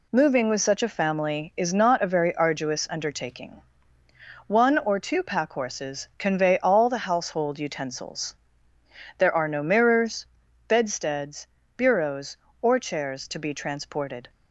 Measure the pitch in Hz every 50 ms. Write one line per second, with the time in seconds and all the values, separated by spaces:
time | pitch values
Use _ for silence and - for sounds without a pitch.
0 | _ _ - 240 294 302 254 254 226 220 214 202 - 226 202 - 240 214 - -
1 | 160 156 156 156 151 151 151 151 156 165 _ - 180 170 185 202 214 240 254 -
2 | 214 180 185 175 170 175 - - 165 165 156 156 160 151 151 147 - - 170 160
3 | 151 151 - - 135 123 - - - - - - _ _ _ _ _ _ _ _
4 | _ _ _ _ - - - - - - 196 226 240 262 294 311 - 208 202 196
5 | - - 294 359 370 - 196 180 156 - - 151 131 123 - - 139 135 135 -
6 | - _ _ _ - 202 190 180 190 180 185 - - 185 190 214 233 247 262 220
7 | - 190 175 175 165 - - 165 151 147 143 143 147 143 - - 135 131 123 -
8 | 90 - - - - - - _ _ _ _ _ _ _ _ _ _ _ _ -
9 | - - - - 185 175 - 170 156 151 151 147 147 156 196 226 240 233 233 226
10 | 233 220 - - - _ _ _ _ _ _ _ _ _ 220 233 233 208 - -
11 | - 156 147 143 143 143 147 - - _ _ _ _ _ _ - 247 262 240 185
12 | 156 147 139 139 143 - - _ _ _ _ _ - 226 254 254 - - 180 156
13 | 143 139 135 135 - - - 165 151 151 143 - - 151 143 143 - _ - 151
14 | 139 135 131 123 123 - _ _ _ _